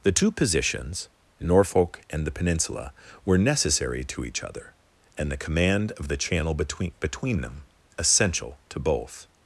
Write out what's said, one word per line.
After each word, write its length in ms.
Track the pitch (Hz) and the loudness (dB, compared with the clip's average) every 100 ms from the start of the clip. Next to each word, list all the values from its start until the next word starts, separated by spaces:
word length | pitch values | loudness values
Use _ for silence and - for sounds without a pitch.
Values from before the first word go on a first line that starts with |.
The 80 | - | 2
two 200 | 90 208 | 4 2
positions, 760 | - 127 78 - 57 62 90 - _ _ _ | 2 2 2 0 -4 -8 -10 -12 _ _ _
Norfolk 600 | 78 90 101 92 87 - - | 4 6 6 4 2 -2 -8
and 160 | 78 | -4
the 60 | 76 | -4
Peninsula, 600 | - 87 82 - - - - - - | -2 0 0 -2 -4 -10 -16 -20 -8
were 140 | - 92 | 2 4
necessary 680 | 113 147 76 - 64 62 | 4 2 0 0 -2 -4
to 200 | 65 - | -6 -8
each 180 | 60 - | -6 -8
other, 300 | - - - _ _ _ _ | -10 -14 -18 _ _ _ _
and 160 | - 76 | -6 -4
the 60 | 67 | -4
command 540 | - 80 90 101 107 | -2 2 2 2 -2
of 160 | - 71 | -6 -6
the 100 | 71 | -4
channel 380 | - 87 80 | -2 -2 0
between 380 | 76 76 - 90 - | -2 -2 -4 -6 -4
between 420 | 76 - 135 95 | -8 -4 -2 -2
them 240 | 60 67 - _ _ - | -4 -12 -18 _ _ -2
essential 580 | 95 - 104 - 58 - _ | 2 4 4 0 -8 -14 _
to 100 | - | -4
both. 480 | 78 67 - - - _ | 0 0 -2 -16 -20 _